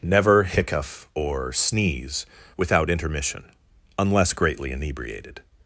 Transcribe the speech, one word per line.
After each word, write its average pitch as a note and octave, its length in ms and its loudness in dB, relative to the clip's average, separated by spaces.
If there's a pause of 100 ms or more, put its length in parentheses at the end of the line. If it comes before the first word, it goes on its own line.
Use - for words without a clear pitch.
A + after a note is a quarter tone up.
Never G2+ 400 6
hiccough E2+ 680 -2
or C#2 380 -4
sneeze C#2 720 -2 (300)
without E2 360 2
intermission, D#2 540 -4 (520)
unless G2 380 2
greatly D2 360 0
inebriated. B1 680 -8 (240)